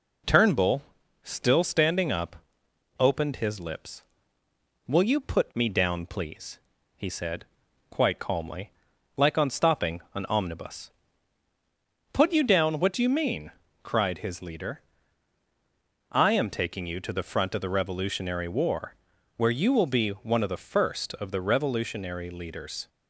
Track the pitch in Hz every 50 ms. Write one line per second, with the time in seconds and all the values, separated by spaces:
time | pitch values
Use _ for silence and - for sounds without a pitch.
0 | _ _ _ _ _ - - 170 214 214 147 107 92 95 120 139 - _ _ _
1 | _ _ _ _ _ - - - - 123 - 165 175 - - 165 156 156 175 185
2 | 185 156 101 85 85 - - - _ _ _ _ _ _ _ _ _ _ _ -
3 | 131 135 143 - 151 147 127 - 113 107 107 101 85 82 80 - _ - - -
4 | _ _ _ _ _ _ _ _ _ _ _ _ _ _ _ _ _ - 131 170
5 | 196 220 277 302 - - - 196 156 - _ 120 120 113 92 95 90 90 87 87
6 | 85 - - 101 85 78 - - - - - _ _ _ _ _ _ _ _ _
7 | - 92 - - 87 85 82 - - _ _ _ _ _ _ _ _ _ - -
8 | 127 101 90 _ - - 98 85 82 76 73 87 95 - _ _ _ _ _ _
9 | _ _ _ - 139 151 - 160 151 139 - - - 165 156 - - 82 82 85
10 | - _ _ 98 95 - 110 107 95 87 82 85 92 - - - - - _ _
11 | _ _ _ _ _ _ _ _ _ _ _ _ _ _ _ _ _ _ _ _
12 | _ _ - - 311 - 349 311 294 226 196 170 156 156 160 143 170 196 - -
13 | 240 247 262 311 320 254 104 78 76 78 - _ _ _ _ _ _ - - 113
14 | 101 92 90 - - 98 85 - 92 85 82 80 87 104 143 - _ _ _ _
15 | _ _ _ _ _ _ _ _ _ _ _ _ _ _ _ _ _ _ _ _
16 | _ _ - 127 156 196 226 208 127 101 - - 90 85 - 95 87 85 82 92
17 | - - 92 92 87 - - 110 95 92 - 101 95 92 92 98 92 95 92 90
18 | 95 98 - - 92 90 90 87 87 87 90 123 170 165 95 76 - - _ _
19 | _ _ _ _ _ _ _ - 117 117 117 127 175 240 277 247 180 135 131 123
20 | 110 104 98 - - 110 117 117 107 90 90 - - - - 202 185 - - -
21 | - - - - 104 95 98 95 90 98 113 139 147 139 123 113 117 - - 110
22 | 95 90 90 90 87 87 87 87 87 82 78 82 76 - - - - _ _ _
23 | _